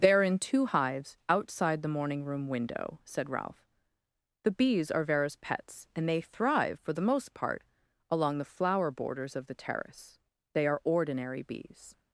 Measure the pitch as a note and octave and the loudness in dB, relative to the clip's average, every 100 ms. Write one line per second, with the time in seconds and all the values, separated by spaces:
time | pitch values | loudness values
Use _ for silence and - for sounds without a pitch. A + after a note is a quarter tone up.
0 | F#3 G3 F#3+ F#3+ - C4+ C4+ D#3 C3 C3+ | 8 8 4 2 2 0 2 2 2 -2
1 | C#3 - - F#3 - - E3+ D#3+ D#3 D3 | -8 -12 0 0 0 -2 0 0 -2 -2
2 | D3 C#3+ C#3+ C#3+ C#3 B2 A#2 - G1+ - | -2 -2 -4 -4 -2 -2 -2 -4 -6 -10
3 | - - C#3 C3 G1+ - _ _ _ _ | -8 -6 -4 -4 -6 -14 _ _ _ _
4 | _ _ _ _ A3 G3 C4 G#3 D#3 D#3+ | _ _ _ _ -2 2 2 2 0 -2
5 | D3+ D3 C#3+ - - C3+ - - - - | 2 2 0 -4 -6 -6 -6 -18 -10 -4
6 | D#3+ E3 - - A#3+ D4 A#2 - - D#3+ | 0 0 -4 -2 0 2 0 -2 -6 -2
7 | G3+ C#4 - - B2 - _ _ _ _ | 0 0 -2 -6 -4 -4 _ _ _ _
8 | _ E3 D3+ D3 C#3 - F3+ G3 E3 C3 | _ 0 2 0 -6 -2 0 2 0 -2
9 | B2+ C3 C3+ C3+ C3 C3 - - - - | -6 -4 -6 -8 -10 -10 -6 -6 -6 -16
10 | - - _ _ _ D#3+ D3 C#3+ D#3+ E3+ | -20 -20 _ _ _ 0 2 0 2 2
11 | D#3 C3 B2+ C3+ C3+ - - - - - | 2 -2 -4 -8 -8 -10 -12 -20 -20 -20
12 | _ | _